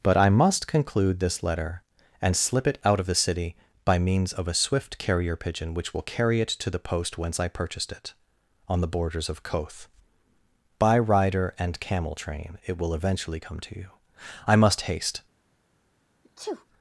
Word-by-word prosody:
'But 95 -1 +5
I 100 0 +8
must 180 - +5
conclude 105 - +1
this 90 -2 -1
letter 85 +1 -4 0.4
and 90 -1 +2
slip 130 +8 +3
it 145 - +1
out 100 0 +5
of 95 - -3
the 90 -2 -2
city 85 -1 +1 0.3
by 95 -2 +5
means 95 +1 +1
of 90 -2 -6
a 85 - -2
swift 140 +10 +1
carrier 85 -3 0
pigeon, 80 -1 -7
which 85 -1 -5
will - - -4
carry 115 -1 +1
it 110 - -1
to - - -2
the - - -4
post 85 -1 -4
whence 85 +1 -4
I 90 - 0
purchased - - -5
it, - - -12 0.5
on 90 -2 0
the 85 - 0
borders 85 -1 -3
of - - -8
Koth. - - -6 0.9
By 110 +2 +6
rider 95 -5 +3
and 85 -1 -4
camel 90 -5 -3
train 85 +5 -10
it 90 -1 -5
will 85 -2 -2
eventually 80 -2 -3
come - - -12
to 110 - -12
you. 100 -2 -12 0.6
I 110 - +7
must 105 -3 +7
haste - - -3
90 Hz, 180 wpm, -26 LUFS, 85-100 Hz, 0.9 s, I